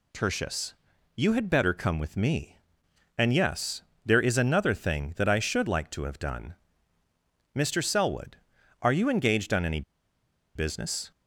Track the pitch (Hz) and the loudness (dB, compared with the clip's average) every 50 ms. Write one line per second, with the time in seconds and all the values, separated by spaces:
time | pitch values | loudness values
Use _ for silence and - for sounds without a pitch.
0 | _ _ - - 113 98 - - 80 - - - - - - _ _ _ _ _ | _ _ -6 -2 -2 -2 -2 -2 -6 -6 -6 -8 -8 -10 -12 _ _ _ _ _
1 | _ _ _ - 135 208 220 254 220 - 170 143 104 90 92 - - 95 82 78 | _ _ _ 0 0 2 2 0 0 2 2 4 4 2 0 2 0 -2 0 0
2 | 76 - - 98 104 139 165 76 71 - - _ _ _ _ _ _ _ _ _ | -4 -4 -2 -2 0 0 0 -2 -6 -10 -20 _ _ _ _ _ _ _ _ _
3 | _ _ _ - 117 120 123 170 185 - - - - - - - _ _ _ _ | _ _ _ 0 2 4 4 2 2 0 -2 -4 -6 -8 -8 -10 _ _ _ _
4 | _ 107 110 123 - 123 117 127 120 127 151 196 202 135 101 - - 95 80 73 | _ 4 4 4 6 4 2 2 2 2 2 2 2 0 -2 0 -2 -2 -2 -2
5 | 71 78 82 - 101 101 104 107 - - - 240 240 120 90 80 73 - - - | -4 -6 -4 0 2 2 2 2 0 -2 -2 -2 0 0 0 -2 -2 -4 -8 -8
6 | 71 69 71 - - 71 62 58 57 58 85 _ _ _ _ _ _ _ _ _ | -6 -8 -6 -6 -6 -6 -6 -6 -10 -14 -16 _ _ _ _ _ _ _ _ _
7 | _ _ _ _ _ _ _ _ _ _ _ 131 147 - - 175 156 - - 208 | _ _ _ _ _ _ _ _ _ _ _ -2 -2 0 -2 -2 -2 0 0 2
8 | 190 131 76 57 - - - - _ _ _ _ _ _ _ _ - 123 135 175 | 0 0 -2 -4 -10 -14 -16 -20 _ _ _ _ _ _ _ _ 0 2 2 4
9 | 220 285 262 208 127 117 110 107 104 - 110 92 87 82 80 78 - _ _ _ | 2 2 2 4 4 4 2 2 2 0 0 0 2 0 -2 -2 -6 _ _ _
10 | _ _ _ _ _ _ _ _ _ _ _ - - 95 - - - - - - | _ _ _ _ _ _ _ _ _ _ _ -4 -4 -4 -4 -6 -8 -6 -6 -8
11 | - - _ _ _ | -8 -12 _ _ _